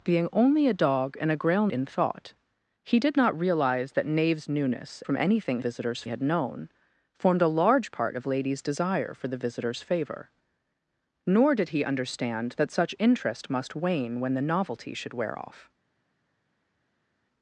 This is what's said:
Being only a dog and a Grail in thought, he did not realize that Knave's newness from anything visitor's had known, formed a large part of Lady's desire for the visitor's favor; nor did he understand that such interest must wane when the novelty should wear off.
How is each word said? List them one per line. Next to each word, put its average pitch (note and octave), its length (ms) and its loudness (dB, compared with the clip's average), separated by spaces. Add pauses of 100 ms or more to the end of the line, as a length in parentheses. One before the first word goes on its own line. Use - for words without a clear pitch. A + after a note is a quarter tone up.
Being - 300 2
only C#4 340 4
a A#3 60 4
dog C3+ 460 0
and D#3 100 2
a D#3 80 2
Grail F#3 340 2
in C3 140 -2
thought, - 480 -4 (500)
he - 160 2
did C#4+ 160 2
not A#3 240 4
realize C#3 540 2
that - 120 0
Knave's D#3 440 0
newness C#3+ 540 -2
from C#3+ 160 -2
anything D3+ 460 0
visitor's A#2+ 480 -4
had A#2+ 160 -6
known, D#3 460 -2 (440)
formed F3+ 300 2
a D#3 160 2
large A3 320 2
part - 240 -4
of B2 100 -8
Lady's C3+ 380 -2
desire F3 500 -2
for - 140 -8
the B2+ 100 -6
visitor's A#2+ 460 -4
favor; - 480 -4 (960)
nor A#3+ 260 6
did G#3 160 0
he C#3+ 160 0
understand B2 720 -4
that D3+ 140 0
such - 260 -2
interest A3+ 500 0
must - 280 -4
wane D3 440 -2
when B2+ 140 0
the C3 80 0
novelty E3 540 -2
should - 180 -10
wear A#2 240 -4
off. - 320 -14 (1700)